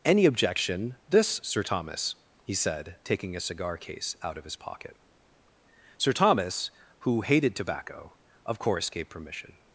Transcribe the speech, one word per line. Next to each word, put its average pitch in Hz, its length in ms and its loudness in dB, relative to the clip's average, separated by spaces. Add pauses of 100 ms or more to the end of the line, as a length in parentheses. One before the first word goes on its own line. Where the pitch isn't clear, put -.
"Any 190 220 8
objection 110 720 2 (100)
this, - 360 4
Sir - 200 -2
Thomas?" 85 540 -4 (280)
he 101 100 -6
said, 87 500 -4
taking 98 320 -2
a 87 40 -8
cigar 87 380 -6
case - 440 -10
out 80 160 -6
of 76 60 -14
his - 120 -10
pocket. - 420 -14 (1000)
Sir 135 140 2
Thomas, 123 580 2 (300)
who 117 220 0
hated 131 340 2
tobacco, 76 600 -8 (280)
of 113 140 -4
course 92 300 0
gave 82 200 -8
permission. - 480 -14 (160)